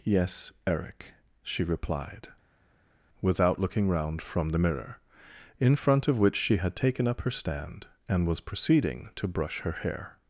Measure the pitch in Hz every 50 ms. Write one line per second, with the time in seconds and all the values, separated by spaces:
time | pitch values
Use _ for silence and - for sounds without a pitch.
0 | _ 110 101 92 90 90 - - - - - _ _ 95 85 78 - - - _
1 | - - - _ _ _ _ _ _ - - - 87 82 82 78 - - 80 71
2 | 69 - - 110 - - - _ _ _ _ _ _ _ _ _ _ _ _ _
3 | _ _ _ _ - 92 90 - 92 90 85 - 95 90 - 113 101 95 90 80
4 | 76 78 80 82 - - - 87 78 80 78 82 87 85 78 65 57 - - -
5 | _ _ _ - - - - - - - _ _ 131 127 143 - - 143 139 139
6 | - - 135 113 101 101 - - - - 113 87 90 90 - - - 131 123 -
7 | 123 120 120 - - 123 - - - - 76 71 73 80 - - - - _ _
8 | _ - 95 90 87 82 82 - _ - - - - - 160 151 107 80 60 60
9 | - - _ - - 92 90 - 76 - - - - 85 82 - - 87 - 64
10 | - - - _ _